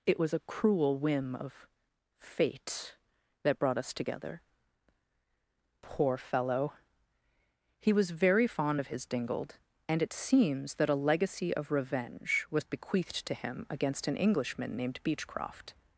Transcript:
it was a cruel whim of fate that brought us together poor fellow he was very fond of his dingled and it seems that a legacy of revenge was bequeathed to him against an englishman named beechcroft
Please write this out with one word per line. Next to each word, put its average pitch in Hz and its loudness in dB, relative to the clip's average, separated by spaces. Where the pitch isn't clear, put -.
it 180 2
was 160 0
a 160 -2
cruel 156 2
whim 135 0
of - -12
fate - -4
that 143 2
brought 127 2
us - -8
together - -6
poor 131 0
fellow 131 -2
he 214 4
was 196 4
very 190 4
fond 147 0
of 139 -2
his - -8
dingled 123 -4
and 160 2
it - -2
seems 143 2
that 147 2
a 143 2
legacy 165 2
of 147 -4
revenge 131 -2
was 151 0
bequeathed - -4
to 139 -4
him - -8
against 139 -2
an 139 -2
englishman 131 0
named 123 -4
beechcroft - -6